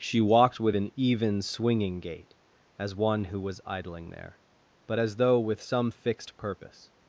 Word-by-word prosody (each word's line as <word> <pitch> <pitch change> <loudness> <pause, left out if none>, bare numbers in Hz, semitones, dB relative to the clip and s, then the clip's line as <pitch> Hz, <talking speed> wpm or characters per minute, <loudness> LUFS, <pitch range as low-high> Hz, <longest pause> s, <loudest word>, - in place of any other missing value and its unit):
She 115 - +1
walked 115 +3 +6
with 110 -2 +2
an 100 0 -1
even 115 -6 +1
swinging 100 -2 -1
gait, - - -12 0.4
as 100 -1 -6
one 110 -1 +1
who 100 +1 -7
was 95 -1 -7
idling 85 -3 -9
there, - - -16 0.5
but 110 - -2
as 110 -3 0
though 125 0 +5
with 110 -2 -2
some 120 -2 -1
fixed 115 0 -5
purpose. - - -10
110 Hz, 170 wpm, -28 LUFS, 100-115 Hz, 0.5 s, walked